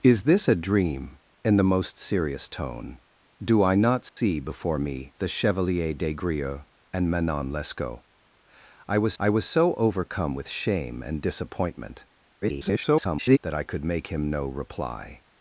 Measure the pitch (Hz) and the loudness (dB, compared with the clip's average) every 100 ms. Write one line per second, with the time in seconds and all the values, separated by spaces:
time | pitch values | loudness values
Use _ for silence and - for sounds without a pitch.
0 | 127 113 113 196 - 95 85 104 87 67 | 6 6 4 4 4 2 2 2 2 -2
1 | 67 - _ _ 113 101 95 95 92 - | -8 -14 _ _ 4 6 6 2 0 -8
2 | - 98 76 69 - - 69 58 60 64 | -2 -2 0 -4 -10 -8 -6 -8 -12 -14
3 | _ _ _ _ 107 110 92 95 117 127 | _ _ _ _ 2 4 6 4 4 0
4 | - - 110 78 69 - 87 76 71 65 | -4 -2 0 0 -4 -6 -2 -2 -2 -6
5 | 65 _ 95 - 110 95 92 90 82 76 | -10 _ -6 0 0 2 0 0 -2 -2
6 | 80 76 87 76 69 71 - _ _ 92 | -4 -2 -2 -2 -4 -8 -14 _ _ -2
7 | 87 85 85 73 69 73 73 - 62 60 | 0 2 0 -2 -4 -6 -8 -6 -6 -8
8 | _ _ _ _ _ - - - - 104 | _ _ _ _ _ -20 -20 -20 -2 0
9 | 107 - 104 107 - 160 175 - 113 95 | 0 2 2 2 0 2 2 4 0 0
10 | 87 - 78 67 - - - 95 64 60 | -4 -2 -2 -2 -8 -4 -2 -2 -2 -8
11 | 60 76 87 - 82 - 90 - 57 - | -6 -2 -2 -4 -8 -4 -4 -4 -14 -14
12 | - _ _ _ 104 69 - 101 - 151 | -20 _ _ _ -4 -2 -2 -2 2 2
13 | 95 76 - 135 85 76 73 78 78 85 | 2 -2 4 4 4 -4 -4 -4 -2 -4
14 | - 80 73 73 69 67 - - 67 55 | -4 -2 -2 -2 -4 -6 -8 -6 -6 -8
15 | - - _ _ | -12 -18 _ _